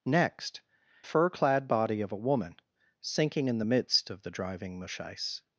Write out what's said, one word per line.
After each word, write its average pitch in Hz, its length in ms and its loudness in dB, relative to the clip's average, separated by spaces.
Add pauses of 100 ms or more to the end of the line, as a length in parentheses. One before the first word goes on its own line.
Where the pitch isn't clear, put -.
Next, - 560 0 (420)
fur 170 260 4
clad 135 380 2
body 110 320 2
of 98 120 -4
a 104 40 -4
woman, 107 400 -2 (440)
sinking 151 480 0
in 120 100 0
the 104 80 0
midst 113 460 2
of 92 120 -12
the 95 100 -8
driving 92 480 -6
mush 92 200 -10
ice. - 420 -10 (160)